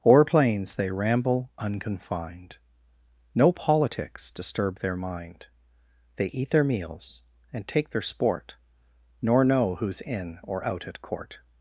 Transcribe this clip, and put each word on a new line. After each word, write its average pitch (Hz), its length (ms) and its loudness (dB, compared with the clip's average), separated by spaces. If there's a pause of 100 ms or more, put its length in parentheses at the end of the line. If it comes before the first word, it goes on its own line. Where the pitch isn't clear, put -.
O'er 135 220 10
plains 117 500 2
they 98 140 -2
ramble 120 680 0
unconfined, 90 1000 -8 (760)
No 160 160 6
politics - 800 -2
disturb 95 480 -4
their 92 160 -4
mind; 90 520 -8 (680)
They 98 120 0
eat 131 240 -6
their 151 120 4
meals, 90 600 -4 (300)
and 107 140 -8
take 151 220 -2
their - 180 -4
sport, - 480 -2 (680)
Nor 120 220 4
know 127 320 2
who's 98 260 -4
in 90 420 -8
or 95 220 -6
out 95 240 -6
at - 140 -14
court. - 380 -10 (220)